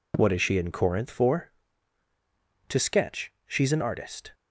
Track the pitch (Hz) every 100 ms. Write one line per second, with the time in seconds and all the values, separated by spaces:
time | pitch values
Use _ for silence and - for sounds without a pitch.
0 | _ - 107 90 - 95 87 - 92 92
1 | 117 - 123 165 - _ _ _ _ _
2 | _ _ _ _ _ _ _ 131 - 208
3 | 82 - - _ _ - 135 156 120 92
4 | - - - - _